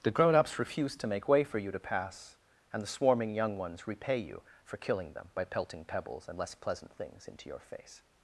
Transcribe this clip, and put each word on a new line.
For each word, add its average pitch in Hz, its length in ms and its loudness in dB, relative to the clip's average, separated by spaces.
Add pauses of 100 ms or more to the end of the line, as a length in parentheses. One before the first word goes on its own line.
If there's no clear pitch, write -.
The 113 80 4
grown 165 220 8
ups - 240 6
refuse 135 400 -2
to 123 100 -4
make 101 200 -2
way 143 160 8
for 139 160 -2
you 98 140 -2
to 92 80 -4
pass - 580 -6 (340)
and 110 100 -4
the 101 60 -6
swarming 117 460 4
young 107 240 0
ones 85 300 -6
repay 123 300 -4
you 76 240 -8 (220)
for - 140 -10
killing 92 360 -4
them - 200 -12
by 92 100 -2
pelting 87 400 -6
pebbles - 440 -8
and 87 100 -10
less 87 160 -4
pleasant - 420 -6
things - 320 -12
into - 220 -16
your 69 100 -10
face. - 420 -16 (220)